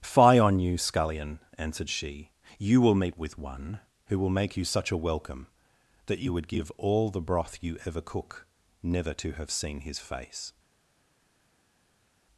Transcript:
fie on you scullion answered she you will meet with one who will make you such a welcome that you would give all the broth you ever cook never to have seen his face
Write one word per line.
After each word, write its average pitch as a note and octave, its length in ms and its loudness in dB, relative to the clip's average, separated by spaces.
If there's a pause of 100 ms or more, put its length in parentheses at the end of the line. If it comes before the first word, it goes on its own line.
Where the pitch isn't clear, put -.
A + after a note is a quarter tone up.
fie B2 380 8
on G2+ 200 6
you F2+ 180 0
scullion D#2 600 -2 (180)
answered D#2 320 -6
she D2 420 -8 (280)
you A2+ 220 6
will A2+ 140 8
meet F#2 220 0
with D#2+ 200 -8
one C#2+ 420 -10 (280)
who G2 120 0
will F#2+ 100 2
make F#2+ 280 0
you F#2 80 -2
such - 260 -2
a F#2 60 0
welcome D#2 500 -4 (600)
that G2+ 120 -2
you F2+ 140 -4
would F2 140 -2
give E2 240 -4
all G#2+ 380 0
the G2 120 -4
broth E2 400 -2
you E2 240 -6
ever E2+ 160 -4
cook - 460 -10 (360)
never E2+ 300 -2
to D2+ 200 -8
have D2 180 -8
seen D2 300 -6
his C#2+ 180 -10
face - 540 -12 (1800)